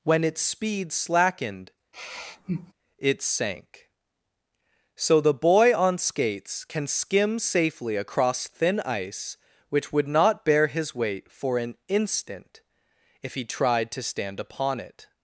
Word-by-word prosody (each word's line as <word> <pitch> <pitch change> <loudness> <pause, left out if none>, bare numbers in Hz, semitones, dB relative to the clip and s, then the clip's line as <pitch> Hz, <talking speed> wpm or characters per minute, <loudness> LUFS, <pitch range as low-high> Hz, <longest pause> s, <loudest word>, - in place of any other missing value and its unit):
When 160 0 +3
its 160 0 0
speed 200 -6 -2
slackened, 170 - +1 1.3
it 135 0 0
sank. - - -3 1.1
So 160 -1 +4
the 150 -1 +4
boy 195 - +6
on 185 0 +2
skates 105 - -2
can 150 -3 -6
skim 205 +8 +2
safely 160 - 0
across 125 +5 -1
thin 180 +6 0
ice 100 - -5 0.3
which 145 0 -1
would 145 -1 +1
not 210 +9 +4
bear 150 0 +5
his 155 -1 -5
weight 105 -5 -4
for 130 -3 -2
an 120 0 -5
instant 205 +1 -3 0.6
if - - -9
he 130 - -3
tried 115 0 0
to 130 - -6
stand 100 -3 -5
upon 135 -2 -3
it. - - -17
150 Hz, 130 wpm, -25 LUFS, 120-180 Hz, 1.3 s, boy